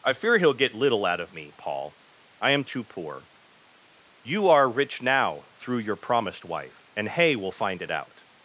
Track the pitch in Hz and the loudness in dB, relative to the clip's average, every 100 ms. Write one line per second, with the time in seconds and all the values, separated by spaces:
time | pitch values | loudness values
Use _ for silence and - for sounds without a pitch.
0 | 131 135 220 226 170 123 131 110 139 110 | -2 0 2 4 4 4 0 2 2 2
1 | 95 87 85 82 73 - 85 69 71 - | 0 -2 -6 -12 -18 -14 -8 -8 -10 -14
2 | _ _ _ _ 123 139 135 127 110 - | _ _ _ _ 0 0 -2 -10 -10 -12
3 | 80 67 - _ _ _ _ _ _ _ | -10 -12 -16 _ _ _ _ _ _ _
4 | _ _ 120 196 190 151 131 117 143 - | _ _ -6 0 6 6 6 2 -4 -2
5 | 127 135 104 73 - - - 123 107 98 | 0 2 2 -2 -14 -14 -4 -4 -2 -6
6 | - 120 101 - 87 80 65 - - - | 0 0 0 -8 -10 -10 -10 -18 -10 -6
7 | 104 - 170 123 95 - 104 90 82 80 | -4 0 2 2 -4 -4 -6 -4 -6 -8
8 | 67 - _ _ | -8 -20 _ _